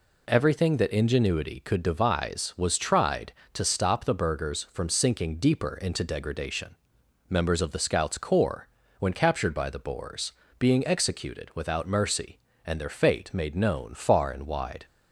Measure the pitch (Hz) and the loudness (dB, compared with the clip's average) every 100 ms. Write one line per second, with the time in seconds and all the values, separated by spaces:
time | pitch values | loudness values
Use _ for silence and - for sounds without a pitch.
0 | _ _ - 120 151 143 165 143 101 104 | _ _ 2 4 4 4 2 2 2 4
1 | 113 123 107 82 71 67 - 95 85 80 | 4 4 4 2 -2 -10 -2 0 0 2
2 | 117 76 62 - - - 90 - - 190 | 2 2 -2 -6 -8 -2 -2 0 2 2
3 | 85 65 55 - _ - 98 - 92 92 | 2 -2 -8 -18 _ -4 -2 0 2 2
4 | - 95 82 78 78 71 - - 82 - | 0 0 -2 -2 -4 -6 -8 -6 -2 2
5 | 127 113 82 80 135 160 73 - 95 - | 2 0 -4 0 0 2 -4 -4 -4 -4
6 | 85 76 73 71 69 - - - _ _ | -4 -4 -4 -6 -6 -8 -10 -18 _ _
7 | _ _ _ 90 85 85 78 - - 87 | _ _ _ 0 2 2 0 -2 0 0
8 | 76 - - 180 85 - - _ _ _ | 0 -4 2 4 4 -2 -14 _ _ _
9 | 98 90 165 160 90 73 69 69 67 65 | -4 2 0 2 -2 -2 -6 -6 -8 -8
10 | - - - _ _ _ 123 127 - 180 | -8 -8 -10 _ _ _ 4 4 2 0
11 | - 87 69 60 - - 80 80 85 101 | 0 -2 -10 -10 -10 -8 -4 -4 0 0
12 | 101 - - - _ _ - 80 73 - | 0 -2 -6 -16 _ _ -6 -4 -6 2
13 | 156 62 - 95 76 82 107 73 58 - | 2 2 -4 -4 -2 0 0 0 -6 -4
14 | - 95 69 65 73 73 64 - - _ | 4 4 4 -4 -6 -6 -6 -10 -16 _
15 | _ | _